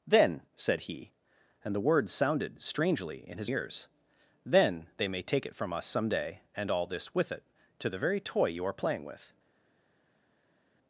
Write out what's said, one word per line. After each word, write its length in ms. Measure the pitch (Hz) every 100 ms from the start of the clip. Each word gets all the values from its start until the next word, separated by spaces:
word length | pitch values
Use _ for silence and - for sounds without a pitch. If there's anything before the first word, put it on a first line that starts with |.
| -
"Then," 340 | 214 123 73 -
said 260 | - - 87
he 320 | - 73 - _ _ _ _ _
and 120 | 110
the 140 | 101 120
words 220 | 160 101
sounded 480 | - 135 151 92 -
strangely 720 | - - 170 180 85 67 -
in 80 | 87
his 140 | 107
ears 420 | 127 62 - - _ _ _ _ _
"then 460 | - 180 139 82 80 -
they 100 | 101
may 140 | 92
take 240 | - 139 -
it 80 |
from 180 | - 98
us 140 | 85 -
some 220 | 120 110
day 320 | 90 76 98 _ -
and 160 | 101
all 160 | 92 90
this 260 | 90 -
with 160 | 180 170
it, 140 | 82 _ _ _ _
to 120 | 113
the 80 | 92
very 220 | 147 202
toy 260 | - 214 117
you 180 | 85
are 100 | 92
playing 300 | - 165 113
with." 300 | 71 - - _ _ _ _ _ _ _ _ _ _ _ _ _ _ _